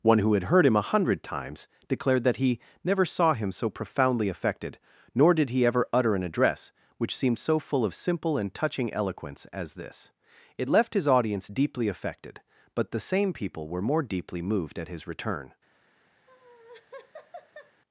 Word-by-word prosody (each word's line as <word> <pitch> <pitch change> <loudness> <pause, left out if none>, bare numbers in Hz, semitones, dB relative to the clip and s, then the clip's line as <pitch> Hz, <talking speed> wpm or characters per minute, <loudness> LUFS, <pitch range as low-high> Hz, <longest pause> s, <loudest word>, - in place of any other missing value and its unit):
One 115 0 +6
who 110 0 +3
had 100 -3 +2
heard 180 -2 +6
him 125 -5 +6
a 105 -1 +2
hundred - - +2
times - - -8 0.2
declared 130 -2 +1
that 125 -2 +3
he 130 -3 +1 0.2
never 190 +1 +3
saw 165 -1 +3
him 105 -7 -3
so 110 +4 -2
profoundly 125 -2 0
affected, 90 - -4 0.3
nor 150 +8 +7
did 155 -5 +1
he 125 -1 +3
ever 125 +1 +3
utter 120 -4 +4
an 95 - -2
address 90 -3 0 0.3
which - - -2
seemed 125 -3 +1
so 155 0 +1
full 140 -5 -1
of 100 - -2
simple 165 -4 -1
and 100 -5 -3
touching 130 -7 -2
eloquence 90 -8 -5
as - - -7
this. - - -13 0.5
It 130 - -3
left 230 +5 +4
his 195 -7 +1
audience 110 -8 +2
deeply 125 0 -1
affected; 95 - -8 0.3
but - - -2
the 115 - -3
same 190 0 +1
people 95 - -7
were 90 +3 -5
more 150 +10 +1
deeply 90 -6 -6
moved 95 -5 -3
at 85 0 -7
his 85 -3 -11
return. - - -6
120 Hz, 175 wpm, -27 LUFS, 100-145 Hz, 0.5 s, nor